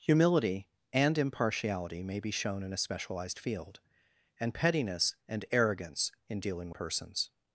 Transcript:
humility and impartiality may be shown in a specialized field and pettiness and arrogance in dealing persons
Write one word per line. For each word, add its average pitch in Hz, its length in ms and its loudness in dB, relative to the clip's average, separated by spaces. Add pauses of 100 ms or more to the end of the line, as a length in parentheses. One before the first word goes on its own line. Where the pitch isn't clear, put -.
humility 156 640 4 (260)
and 143 240 4
impartiality 104 840 0
may 95 180 -4
be 107 100 -4
shown 98 320 -4
in 95 100 -6
a 95 60 -4
specialized 90 600 -6
field 95 420 -8 (600)
and 117 140 -2
pettiness 135 640 0 (120)
and 107 240 -4
arrogance 101 580 0 (160)
in 104 140 -4
dealing 87 300 -4
persons - 600 -6 (240)